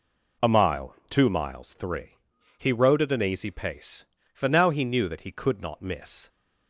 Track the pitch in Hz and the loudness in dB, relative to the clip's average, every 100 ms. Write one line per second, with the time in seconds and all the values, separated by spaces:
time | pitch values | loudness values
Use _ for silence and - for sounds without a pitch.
0 | _ _ _ _ 117 110 92 71 67 _ | _ _ _ _ 4 4 4 0 -8 _
1 | _ - 127 87 73 64 64 - 92 80 | _ 2 2 2 -4 -10 -16 -10 -6 -6
2 | - _ _ _ _ _ 139 117 127 147 | -8 _ _ _ _ _ -4 2 4 4
3 | 143 131 98 95 104 - 90 71 - - | 0 0 0 -2 -6 -8 -10 -10 -14 -16
4 | _ _ _ _ 135 160 180 147 127 123 | _ _ _ _ 2 4 4 2 0 0
5 | 92 80 95 - 139 101 85 76 92 90 | -2 -4 -12 -2 -2 -2 -8 -8 -8 -8
6 | - - - _ _ _ | -10 -16 -16 _ _ _